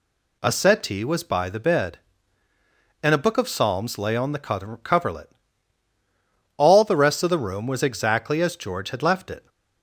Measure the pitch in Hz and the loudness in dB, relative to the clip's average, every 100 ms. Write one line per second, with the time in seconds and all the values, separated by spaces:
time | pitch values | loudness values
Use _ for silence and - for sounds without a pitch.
0 | _ _ _ _ 113 - 185 214 - 98 | _ _ _ _ -4 2 2 2 -2 -6
1 | 117 165 - 90 90 107 160 165 92 - | -4 -6 -2 -2 -2 -4 0 0 -2 -8
2 | _ _ _ _ _ _ _ _ _ _ | _ _ _ _ _ _ _ _ _ _
3 | 151 151 220 220 214 - 113 92 113 - | 0 2 2 0 -4 0 0 0 -4 -4
4 | 104 117 135 143 - 101 101 117 - 175 | -2 -2 -2 -6 -6 -6 -6 -14 0 0
5 | 110 80 78 _ _ _ _ _ _ _ | 0 -8 -14 _ _ _ _ _ _ _
6 | _ _ _ _ _ - 147 202 214 170 | _ _ _ _ _ 2 6 8 6 4
7 | 143 - 175 175 104 98 117 131 143 110 | 2 2 -2 -2 -2 -6 -6 -2 -2 0
8 | 113 113 - 151 170 - 101 92 95 127 | 0 0 -2 -2 -2 -4 -8 -8 -8 -2
9 | 151 185 - - _ _ _ _ | 0 0 -4 -14 _ _ _ _